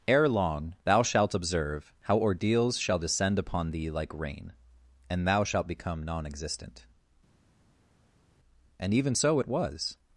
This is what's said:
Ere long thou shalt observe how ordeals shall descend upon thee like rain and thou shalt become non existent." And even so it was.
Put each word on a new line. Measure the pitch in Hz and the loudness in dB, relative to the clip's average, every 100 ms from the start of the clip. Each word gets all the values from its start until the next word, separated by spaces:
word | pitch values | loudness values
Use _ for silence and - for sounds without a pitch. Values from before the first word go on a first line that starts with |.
| - | 4
Ere | 139 156 | 4 4
long | 110 87 76 80 87 | 4 2 -2 -6 -4
thou | - 104 | 4 4
shalt | 123 113 104 | 6 4 2
observe | 95 87 87 73 76 - _ | 0 0 -2 -2 -6 -10 _
how | - 107 | 0 2
ordeals | 107 92 107 113 120 120 | 2 0 2 2 2 -2
shall | - 90 | -2 0
descend | 82 - 98 98 | 0 0 0 0
upon | - 87 82 | -2 -4 -2
thee | 80 80 | -4 -4
like | 78 78 | -4 -6
rain | 78 76 - 85 - - - - _ - | -6 -8 -8 -14 -18 -20 -20 -20 _ -6
and | 90 90 | -2 2
thou | 101 | 2
shalt | 101 98 85 | 2 -2 -2
become | 87 92 80 | -6 -6 -6
non | 78 82 76 | -6 -6 -6
existent." | 71 78 - - - - _ _ _ _ _ _ _ _ _ _ _ _ _ _ _ _ _ _ _ | -8 -8 -10 -14 -20 -20 _ _ _ _ _ _ _ _ _ _ _ _ _ _ _ _ _ _ _
And | 92 | 0
even | 117 139 | 2 2
so | 120 147 151 | 2 2 2
it | - | 0
was. | 139 123 80 - - _ | -2 -4 -6 -10 -10 _